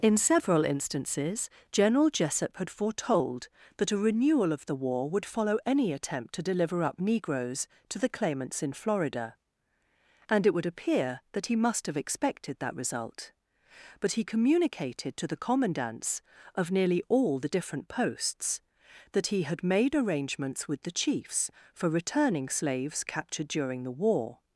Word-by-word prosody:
In 215 Hz, -1 st, +7 dB
several 210 Hz, -, +5 dB
instances, 145 Hz, -, -1 dB, 0.2 s
General 240 Hz, +9 st, +6 dB
Jessup 165 Hz, -, 0 dB
had 185 Hz, -3 st, -5 dB
foretold 130 Hz, -, 0 dB, 0.3 s
that 205 Hz, -, +1 dB
a 205 Hz, -, +2 dB
renewal 220 Hz, -, +4 dB
of 150 Hz, -2 st, -4 dB
the 155 Hz, -, -3 dB
war 130 Hz, -1 st, -1 dB
would 205 Hz, +7 st, -2 dB
follow 215 Hz, -1 st, +1 dB
any 250 Hz, -, +2 dB
attempt 130 Hz, -4 st, -6 dB
to 175 Hz, -, -5 dB
deliver 175 Hz, -1 st, +1 dB
up 160 Hz, +1 st, -1 dB
negroes 150 Hz, -, -1 dB, 0.2 s
to 220 Hz, -, -5 dB
the 255 Hz, -, +2 dB
claimants 135 Hz, -, -3 dB
in 140 Hz, -3 st, -2 dB
Florida, 140 Hz, -, -2 dB, 0.9 s
and 215 Hz, -1 st, +4 dB
it 200 Hz, -, +8 dB
would 170 Hz, 0 st, -1 dB
appear 170 Hz, -, -1 dB
that 200 Hz, -, -3 dB
he 235 Hz, -, 0 dB
must 230 Hz, -1 st, +2 dB
have 165 Hz, -3 st, -4 dB
expected 275 Hz, -, -2 dB
that -, -, -4 dB
result; -, -, -5 dB, 0.7 s
but 205 Hz, +2 st, 0 dB
he 220 Hz, -, -7 dB
communicated 225 Hz, -, +2 dB
to 165 Hz, -, -3 dB
the 160 Hz, -1 st, -6 dB
commandants 165 Hz, -, 0 dB, 0.3 s
of 185 Hz, -1 st, -1 dB
nearly 185 Hz, -2 st, +3 dB
all 235 Hz, -, +4 dB
the 150 Hz, -, -3 dB
different 185 Hz, 0 st, -3 dB
posts, -, -, -1 dB, 0.5 s
that 200 Hz, +1 st, +1 dB
he 180 Hz, -7 st, 0 dB
had 170 Hz, -, -4 dB
made 205 Hz, -, +3 dB
arrangements 145 Hz, -, -1 dB
with 145 Hz, -3 st, -4 dB
the 175 Hz, -, -7 dB
chiefs 295 Hz, -, +1 dB, 0.2 s
for 175 Hz, -, 0 dB
returning 170 Hz, -, +1 dB
slaves 140 Hz, -1 st, -1 dB
captured 155 Hz, 0 st, -5 dB
during 130 Hz, -5 st, -3 dB
the 125 Hz, 0 st, -7 dB
war. 155 Hz, -, +1 dB
175 Hz, 155 wpm, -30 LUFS, 140-220 Hz, 0.9 s, it